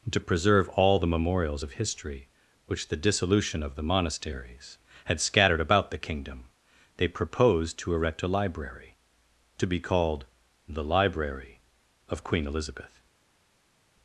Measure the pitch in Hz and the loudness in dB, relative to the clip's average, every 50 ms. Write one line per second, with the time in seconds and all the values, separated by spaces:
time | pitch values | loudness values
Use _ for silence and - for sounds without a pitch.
0 | _ 107 - 101 - - 98 85 82 104 104 98 87 - - 98 95 98 98 98 | _ -4 -4 -4 -2 -2 -2 2 4 4 4 4 4 2 2 4 4 6 4 4
1 | 90 85 85 80 82 87 92 92 85 73 73 69 78 76 - - 110 - - - | 2 2 0 0 0 0 0 0 0 -2 -4 -6 -8 -10 -6 -6 -6 -6 -6 -8
2 | - 76 69 67 69 _ _ _ _ _ _ _ _ - 98 - - - - 76 | -10 -12 -12 -12 -16 _ _ _ _ _ _ _ _ -6 -6 -6 -4 -6 -6 0
3 | 76 104 95 - 95 87 98 107 98 - - 80 73 71 69 76 76 80 92 95 | 2 0 2 2 2 4 4 4 4 0 -4 -6 -6 -6 -6 -6 -2 2 2 2
4 | 87 78 - - - 78 69 65 64 62 64 - - - - _ _ _ - - | 2 0 -4 -6 -8 -8 -8 -10 -12 -14 -18 -20 -20 -20 -20 _ _ _ -20 -14
5 | _ - 90 82 - - - 104 98 95 85 78 80 76 104 98 - - - 78 | _ -4 -2 -2 -2 2 6 6 6 6 6 2 4 4 4 2 2 0 -8 -10
6 | - - 82 73 69 69 65 62 - _ _ _ _ _ _ _ _ _ _ - | -6 -6 -6 -6 -8 -10 -14 -14 -18 _ _ _ _ _ _ _ _ _ _ -2
7 | 113 107 - - - - - - 123 123 95 82 82 82 - - - 92 85 80 | -2 -2 0 -4 -6 -4 2 4 4 4 6 4 0 -4 -6 -8 -4 -2 0 0
8 | 82 80 78 - - 90 92 101 101 95 80 80 73 65 - - - - _ _ | 0 -2 -2 -4 -4 -2 0 0 -2 -2 -4 -8 -10 -10 -12 -16 -20 -20 _ _
9 | _ _ _ _ _ _ _ _ _ _ _ - 107 92 92 82 - - 95 90 | _ _ _ _ _ _ _ _ _ _ _ -4 -4 -2 -2 -4 -2 0 0 2
10 | 85 80 78 71 67 _ _ _ _ _ _ _ _ - 76 78 73 76 87 95 | 2 0 -2 -4 -8 _ _ _ _ _ _ _ _ -10 -8 -8 -4 0 2 2
11 | 98 95 87 80 76 71 67 67 64 - - _ _ _ _ _ _ _ _ _ | 2 2 0 -2 -4 -4 -6 -10 -14 -18 -20 _ _ _ _ _ _ _ _ _
12 | _ - 107 - - - - 87 73 71 73 78 76 76 69 - - - _ _ | _ -10 -10 -8 -4 -2 -2 -2 -2 -2 -4 -6 -6 -6 -12 -14 -18 -18 _ _
13 | _ _ _ _ _ _ _ _ _ _ _ _ _ _ _ _ _ _ _ _ | _ _ _ _ _ _ _ _ _ _ _ _ _ _ _ _ _ _ _ _